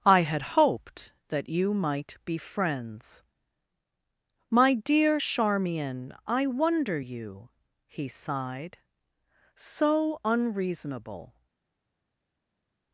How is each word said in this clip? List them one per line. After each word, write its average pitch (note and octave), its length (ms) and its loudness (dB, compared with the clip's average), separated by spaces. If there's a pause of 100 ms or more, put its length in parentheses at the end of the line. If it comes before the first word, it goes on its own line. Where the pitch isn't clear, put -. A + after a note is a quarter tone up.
"I F#3+ 180 8
had D3 340 -2
hoped - 560 2 (140)
that D3 200 -4
you F#3 280 0
might D3 500 -2
be E3 140 -4
friends." B2+ 800 -6 (1300)
"My B3+ 240 6
dear D4+ 460 2
Charmian E3+ 960 -2 (100)
I C4 220 0
wonder C#4 540 0
you!" A#2 500 -8 (380)
he D3 200 -6
sighed, C3+ 680 -8 (760)
"so D#4 680 0
unreasonable. F3 1160 -2 (1500)